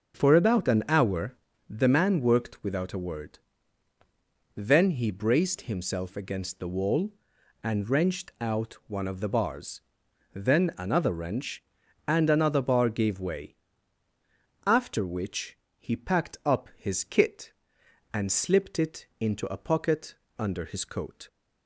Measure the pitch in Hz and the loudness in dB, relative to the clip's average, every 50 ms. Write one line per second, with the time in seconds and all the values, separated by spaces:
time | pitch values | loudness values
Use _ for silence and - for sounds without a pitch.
0 | _ _ _ - - 139 151 170 175 220 240 226 - - 113 110 - - 156 160 | _ _ _ 2 6 6 6 8 6 6 2 4 2 4 2 2 2 4 4 4
1 | 131 104 92 82 90 123 - _ _ _ _ _ _ _ 104 110 131 123 131 151 | 4 4 2 -2 -4 -6 -8 _ _ _ _ _ _ _ -2 2 4 4 4 4
2 | 180 202 202 156 123 120 117 123 120 - - _ - 101 92 92 92 92 - 95 | 4 2 2 2 4 4 4 4 2 -4 -18 _ -6 -4 -2 -2 -4 -4 -6 -6
3 | 90 90 82 76 76 73 - _ _ _ _ _ _ _ _ _ _ _ _ _ | -6 -6 -6 -8 -10 -12 -16 _ _ _ _ _ _ _ _ _ _ _ _ _
4 | _ _ _ _ _ _ _ _ _ _ _ - 101 107 139 160 190 196 160 123 | _ _ _ _ _ _ _ _ _ _ _ -10 2 4 4 4 4 2 0 0
5 | 120 110 92 92 104 110 120 151 185 180 - - - - 107 92 87 - - 92 | -2 -2 -2 -2 0 2 2 2 2 0 -6 -8 -6 -6 -6 -6 -4 -4 -4 -4
6 | 95 92 - - 98 - 98 95 92 - - _ 92 87 90 92 95 98 113 156 | -6 -6 -8 -12 -8 -6 -6 -6 -6 -8 -10 _ -8 -4 -2 -2 0 0 0 0
7 | 190 214 _ _ _ _ _ _ _ _ _ _ - 117 110 101 98 110 127 147 | -2 -4 _ _ _ _ _ _ _ _ _ _ -4 -2 -2 -2 -2 0 0 2
8 | 170 185 180 - - - _ _ 117 113 110 110 113 - - - _ - 104 98 | 2 0 0 -4 -10 -16 _ _ -4 -2 -2 -2 -4 -6 -10 -20 _ -8 -6 -4
9 | 95 95 95 92 104 101 113 117 101 78 69 73 - - - - _ _ _ _ | -4 -4 -4 -4 -4 -2 0 0 -2 -2 -6 -10 -12 -14 -16 -16 _ _ _ _
10 | _ _ _ _ _ _ _ 101 98 123 139 170 185 170 - - 92 95 117 175 | _ _ _ _ _ _ _ -4 0 2 2 2 2 0 -2 -6 -4 0 0 0
11 | 151 117 87 82 82 85 98 123 - - - - _ _ _ _ _ _ _ _ | 0 0 -2 -2 -4 -4 -4 -6 -6 -8 -12 -14 _ _ _ _ _ _ _ _
12 | _ - 156 165 160 151 151 156 160 151 147 143 127 135 127 123 123 120 113 120 | _ -2 0 2 4 4 4 4 2 2 2 0 2 2 2 2 2 2 2 0
13 | 110 110 95 95 92 90 80 73 76 - _ _ _ _ _ _ _ _ _ _ | 0 0 0 -2 -6 -6 -6 -6 -10 -14 _ _ _ _ _ _ _ _ _ _
14 | _ _ _ _ _ _ _ _ _ _ _ _ _ 196 220 254 240 - - - | _ _ _ _ _ _ _ _ _ _ _ _ _ 2 2 2 0 -2 -4 -4
15 | 98 87 87 90 90 95 - - - - - _ _ _ _ _ _ - 117 113 | -2 -2 -4 -4 -6 -4 -6 -10 -10 -10 -16 _ _ _ _ _ _ -6 -6 -4
16 | _ - 185 175 - - - - _ 147 135 - - - - _ - 101 92 - | _ 0 0 0 0 -2 -14 -4 _ 0 0 0 -2 -14 -20 _ -6 -4 -4 -4
17 | - _ - - 170 - - - - - _ _ _ _ _ _ _ _ _ _ | -6 _ 2 2 2 2 0 -14 -20 -20 _ _ _ _ _ _ _ _ _ _
18 | _ _ - 104 101 95 - - - - 180 196 196 - - - 160 160 - - | _ _ -4 -4 -2 -2 -2 -2 0 2 2 2 2 0 -2 -2 -2 -2 -4 -18
19 | - _ _ _ 113 110 104 - - - 95 - _ - 160 156 - - 156 151 | -20 _ _ _ -2 -2 -2 -2 -4 -6 -6 -10 _ -2 -2 0 2 0 -2 -2
20 | - - - _ _ _ _ - 107 101 90 87 82 - - 95 - _ - 98 | -4 -18 -20 _ _ _ _ -4 -4 -4 -2 -4 -6 -8 -8 -10 -10 _ -6 -8
21 | 78 - _ _ - - _ _ _ _ _ _ _ | -8 -8 _ _ -20 -20 _ _ _ _ _ _ _